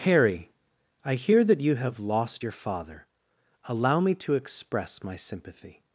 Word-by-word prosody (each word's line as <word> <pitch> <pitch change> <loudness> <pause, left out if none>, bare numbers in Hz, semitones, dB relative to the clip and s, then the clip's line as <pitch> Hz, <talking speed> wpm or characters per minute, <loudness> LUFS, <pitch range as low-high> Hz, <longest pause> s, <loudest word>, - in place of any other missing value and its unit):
Harry 105 - +4 0.5
I 135 - -1
hear 215 - +5
that 215 -3 +5
you 150 +1 +2
have 125 -3 -4
lost 110 +3 -2
your 115 -2 -5
father. 85 -7 -9 0.6
Allow 130 +7 +1
me 190 0 +3
to 145 - -3
express 135 - -3
my 95 -1 -9
sympathy. - - -11
125 Hz, 150 wpm, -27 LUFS, 105-150 Hz, 0.6 s, hear